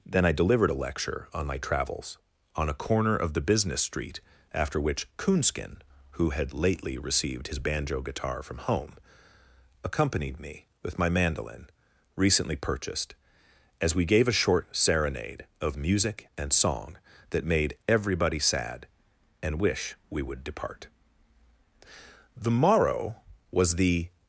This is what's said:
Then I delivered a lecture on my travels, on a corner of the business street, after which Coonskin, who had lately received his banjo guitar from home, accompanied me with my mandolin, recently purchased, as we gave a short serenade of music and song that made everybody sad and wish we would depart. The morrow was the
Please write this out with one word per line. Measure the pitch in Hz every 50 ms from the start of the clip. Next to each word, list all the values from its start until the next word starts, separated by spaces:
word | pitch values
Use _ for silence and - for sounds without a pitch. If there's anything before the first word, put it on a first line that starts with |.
| _
Then | - 95 92 90
I | 85
delivered | 80 71 87 92 123 117 104 78
a | 73 67
lecture | 65 65 - - - - - - - - -
on | 82 76
my | 71 69
travels, | 67 - - 73 69 69 - - - - - - _ _ _ _ _ _ _ _
on | 80 78 76
a | 73
corner | - - - 113 110 110 110 107
of | - - 82 73
the | 76
business | 71 87 107 110 101 90 65 -
street, | - - - 71 58 65 - - _ _ _ _ _ _ -
after | 78 76 71 - 78
which | 73 76 71 - - - _
Coonskin, | - - - 196 175 131 - - - 50 - - - - _ - - - -
who | - - 85 80
had | 69 80 73 67 -
lately | 69 82 92 92 - - 73 67
received | 62 - 65 - - - 73 65 62 65
his | - - 69
banjo | 65 76 76 76 73 69 69 65
guitar | 65 - - - - 67 64 -
from | 69 - - -
home, | - - 113 73 69 71 - - _ _ - - _ - _ _ _ _ _ _ _ _ _ _ -
accompanied | - - - 151 139 - 95 73 67 65 67
me | 71 73 - - _ _ _ _ -
with | - -
my | - 90 85
mandolin, | 87 92 90 85 80 - 55 55 57 60 - - _ _ _ _ _ _ _ _ _
recently | - 95 98 - - - - 78
purchased, | 71 - - 69 - - - - - - _ - _ _ _ _ _ _ _ _ _ _ _ _ _
as | - 90 82
we | 92 87
gave | 80 107 110 123
a | 123 110
short | - - 104 92 90 - _ -
serenade | - - - 85 78 76 71 67 60 57 - - - - _ _ _
of | 78 78 71
music | 73 71 87 101 104 98 107 - - - _ _
and | - 73 71
song | - - - 82 69 55 - - 87 - _ - - - - _
that | - 78 67
made | 82 85 80 76 73 - _ _
everybody | - 113 110 101 101 92 87 92 80 80 71
sad | - - - 67 58 58 62 60 - _ _ _ _ _ _ _ _ _ _ _
and | - 78 76 78
wish | 101 92 67 - - - - _ _ _
we | - 78
would | 67 65 67 64 69
depart. | - - - - - - - - - _ _ _ _ _ _ _ _ _ _ _ _ _ _ _ _ _ _ - - - - - - - - _ _ _
The | - - 117
morrow | 117 120 143 185 226 202 98 69 62 58 95 98 113 - _ - - _ _ _
was | - 90 92 85 87
the | 87 95 90 87 85 85 85 _ _ _